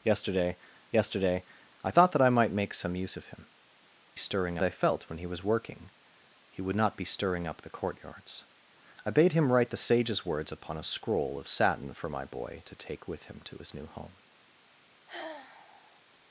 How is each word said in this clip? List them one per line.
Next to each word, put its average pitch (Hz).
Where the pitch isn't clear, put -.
Yesterday 92
yesterday 95
I 95
thought 180
that 135
I 127
might 117
make 101
some 90
use 92
of 87
him, -
stirring 90
I 90
felt -
when 82
he 87
was 87
working 98
he -
would 95
not 107
be 92
stirring 90
up -
the -
courtyards. -
I 107
bade 151
him 147
write 123
the -
Sage's 120
words 78
upon 80
a 78
scroll 71
of -
satin 71
for -
my 67
boy 64
to -
take -
with 80
him -
to -
his -
new 73
home. 87